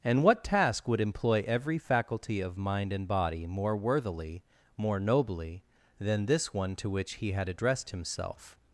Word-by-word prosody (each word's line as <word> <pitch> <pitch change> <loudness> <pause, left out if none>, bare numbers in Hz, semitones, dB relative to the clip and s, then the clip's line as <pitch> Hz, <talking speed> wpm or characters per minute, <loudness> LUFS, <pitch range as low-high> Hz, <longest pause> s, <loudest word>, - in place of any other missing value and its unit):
And 125 +4 +4
what 220 +6 +7
task 200 -8 +3
would 115 -2 +2
employ 110 +1 +2
every 120 +8 0
faculty 115 -7 0
of 95 -1 -5
mind 100 0 -2
and 95 -1 -3
body 85 -4 -1
more 100 +4 -1
worthily, 100 - -2 0.3
more 105 -2 -1
nobly, 95 - 0 0.4
than 105 0 0
this 155 -3 +2
one 95 -1 -2
to 95 +4 -5
which 95 -1 -3
he 105 -3 -4
had 95 -1 -2
addressed 125 +8 0
himself! 90 -4 -7
100 Hz, 165 wpm, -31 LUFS, 95-120 Hz, 0.4 s, what